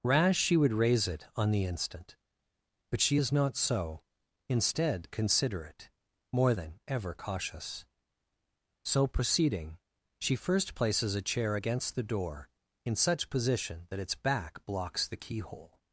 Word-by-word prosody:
Rash 155 +9 +5
she 170 0 +5
would 145 -7 +5
raise 115 -1 +4
it 85 -3 -7
on 105 -1 +2
the 100 -2 +1
instant. 90 0 -5 0.7
But - - -2
she 145 - +6
is 140 -3 +2
not 140 -2 +2
so; 80 -4 0 0.5
instead 125 - +1
considerate, 105 - 0 0.4
more 125 -1 +4
than 85 -3 -6
ever 115 - -4
cautious. 95 +1 -6 1.0
so 135 0 +4
proceeding, 120 - +1 0.4
she 130 - +1
first 190 +8 0
places 110 -3 +1
a 100 - -2
chair 105 +1 0
against 115 +5 -2
the 125 - -2
door 90 -10 -5 0.4
in 115 -2 -2
such 175 - +3
position 120 -10 -1
that 95 - -6
its 95 - -2
back 135 -1 -3
blocks 95 -4 -2
the - - -9
keyhole. 110 -5 -10
110 Hz, 145 wpm, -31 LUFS, 95-130 Hz, 1.0 s, she